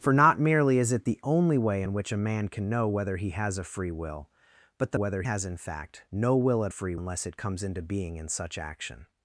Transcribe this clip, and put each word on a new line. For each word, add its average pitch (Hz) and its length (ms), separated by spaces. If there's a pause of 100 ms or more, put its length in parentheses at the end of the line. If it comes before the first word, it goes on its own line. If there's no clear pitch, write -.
For 139 120
not 147 260
merely 147 400
is 120 120
it 120 140
the 117 160
only 160 380
way 104 240
in 98 100
which 101 180
a 107 60
man 104 320
can 101 220
know 117 180
whether 101 300
he 95 140
has 101 260
a 92 60
free 90 280
will, 76 380 (480)
but - 140
the - 60
whether 98 300
has 98 240
in 90 100
fact 78 560
no 117 240
will 123 300
at 95 80
free 92 280
unless 90 300
it 85 100
comes 95 280
into 92 180
being 85 360
in 80 120
such 87 300
action." 76 480 (180)